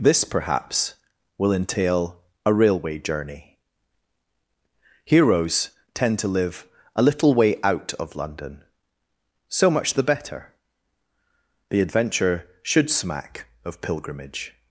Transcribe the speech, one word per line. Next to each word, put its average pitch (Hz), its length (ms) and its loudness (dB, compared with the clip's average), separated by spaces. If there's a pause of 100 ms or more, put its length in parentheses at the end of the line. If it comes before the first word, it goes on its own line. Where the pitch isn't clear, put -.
This, 147 200 4
perhaps, - 720 -4 (420)
will 101 160 2
entail 90 680 -2 (220)
a 107 120 2
railway 90 420 2
journey. 73 600 -10 (1500)
Heroes 101 640 2 (240)
tend 113 260 0
to 107 80 -4
live 92 380 -4 (300)
a 113 80 2
little 143 320 4
way 110 280 4
out 98 360 -2
of 80 160 -10
London. 73 480 -10 (840)
So - 220 2
much - 240 0
the 131 80 0
better. 139 540 -4 (1120)
The 101 120 2
adventure 92 680 0 (160)
should 151 260 2
smack - 560 -6 (180)
of 85 180 -10
pilgrimage. 71 760 -10 (140)